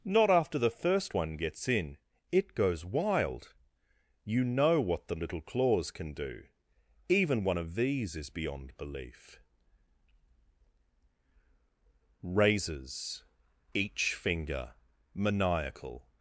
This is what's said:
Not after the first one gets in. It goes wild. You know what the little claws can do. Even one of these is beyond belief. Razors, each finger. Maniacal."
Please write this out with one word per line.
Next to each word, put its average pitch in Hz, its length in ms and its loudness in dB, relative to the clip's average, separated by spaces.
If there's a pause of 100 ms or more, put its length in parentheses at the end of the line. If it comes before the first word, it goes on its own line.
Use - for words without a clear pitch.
Not 208 260 6
after 170 280 4
the 117 140 4
first 185 440 -2
one 80 240 0
gets 78 320 -4
in. 82 280 0 (340)
It 190 240 0
goes 87 300 0
wild. 110 680 -2 (680)
You 120 200 2
know 139 360 4
what 87 280 -2
the 85 60 -2
little 82 260 -4
claws 117 500 0
can 78 220 -8
do. 67 320 -8 (640)
Even 156 340 2
one 92 140 2
of 85 180 -4
these 120 400 -2
is 76 160 -8
beyond 69 480 -8
belief. 69 640 -12 (2750)
Razors, 90 1000 0 (500)
each - 420 -4
finger. 73 600 -4 (400)
Maniacal." 87 920 -2 (140)